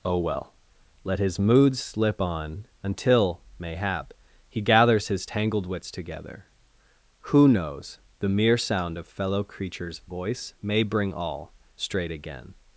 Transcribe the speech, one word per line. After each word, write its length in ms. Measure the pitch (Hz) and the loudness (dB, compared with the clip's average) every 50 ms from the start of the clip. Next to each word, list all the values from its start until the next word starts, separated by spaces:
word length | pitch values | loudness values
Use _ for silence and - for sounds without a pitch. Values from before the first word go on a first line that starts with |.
| _ | _
Oh, 140 | 92 90 | -2 -2
well, 360 | 90 85 82 71 67 67 - _ _ _ _ _ _ _ _ _ _ _ | 0 -2 -2 -4 -6 -8 -12 _ _ _ _ _ _ _ _ _ _ _
let 160 | 95 95 98 | -4 -2 0
his 200 | 101 98 87 - | 0 -2 0 0
moods 440 | 98 107 120 135 139 139 131 123 - | 2 6 6 6 6 6 2 -2 -10
slip 380 | - - 107 110 107 101 - | -8 -2 0 0 0 0 0
on, 440 | 95 90 85 80 78 76 80 98 110 _ _ _ - | -2 -2 -2 -4 -6 -8 -8 -10 -12 _ _ _ -6
until, 580 | 98 95 - - 131 123 120 104 90 85 - - - - - | -6 -6 0 2 4 4 4 4 2 -2 -6 -14 -20 -16 -12
mayhap, 540 | 87 85 82 87 101 98 92 80 69 - - _ _ _ _ _ _ _ | -10 -8 -6 -4 -4 -4 -4 -4 -8 -12 -20 _ _ _ _ _ _ _
he 120 | _ 113 | _ -4
gathers 460 | 101 113 113 110 120 120 113 104 - | 2 6 6 8 8 6 4 2 2
his 180 | - 101 90 - | -2 -4 -4 -4
tangled 440 | - - 107 107 110 110 104 92 | -6 -4 -2 -2 0 0 -2 -4
wits 240 | 90 92 85 - - | -4 -8 -8 -10 -12
together. 540 | - - 85 87 82 80 80 78 - - - _ _ _ _ _ _ _ _ _ _ _ _ _ _ _ | -14 -12 -10 -10 -12 -12 -12 -14 -16 -16 -20 _ _ _ _ _ _ _ _ _ _ _ _ _ _ _
Who 260 | - - - 143 147 | -6 4 6 8 8
knows? 520 | 139 120 95 82 76 71 69 - - - _ _ _ _ _ | 8 6 4 2 -2 -6 -10 -12 -16 -20 _ _ _ _ _
the 80 | - 98 | -2 0
mere 280 | 98 101 107 113 117 | 2 4 4 4 4
sound 420 | 120 - - 110 92 87 85 82 | 2 2 -2 -2 -2 -2 -4 -6
of 80 | 85 82 | -8 -12
fellow 380 | _ _ - 98 95 98 101 98 | _ _ -4 -2 -2 0 -2 -2
creature's 560 | - - - 98 92 - - 90 85 82 - | -4 -8 -8 -8 -8 -6 -8 -10 -10 -10 -14
voice 540 | - - 90 90 90 101 123 - - - _ _ | -14 -12 -10 -6 -6 -6 -6 -6 -10 -16 _ _
may 220 | - 104 104 110 113 | -6 -2 0 0 0
bring 300 | 104 104 104 101 98 90 | 0 0 -2 -2 -2 -4
all 400 | - 87 82 73 71 78 - _ _ _ _ _ | -4 -6 -6 -6 -8 -12 -16 _ _ _ _ _
straight 360 | - - - - 98 87 82 | -12 -10 -6 -4 -4 -4 -4
again. 420 | 82 76 73 80 71 64 64 - - _ _ _ _ | -8 -10 -10 -12 -14 -14 -16 -18 -20 _ _ _ _